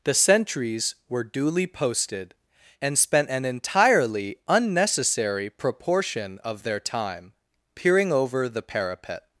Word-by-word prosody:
The 140 - +1
sentries 135 - +3
were 125 -1 -3
duly 150 +10 -2
posted, 105 - -3 0.5
and 140 +1 -2
spent 150 0 +5
an 130 0 -3
entirely 125 - +2
unnecessary 175 - +1
proportion 115 - -3
of 110 -3 -8
their 105 -3 -3
time 95 -6 -6 0.4
peering 185 +1 +3
over 130 -2 0
the 115 -1 -6
parapet. 90 -3 -6
130 Hz, 115 wpm, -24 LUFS, 110-175 Hz, 0.5 s, spent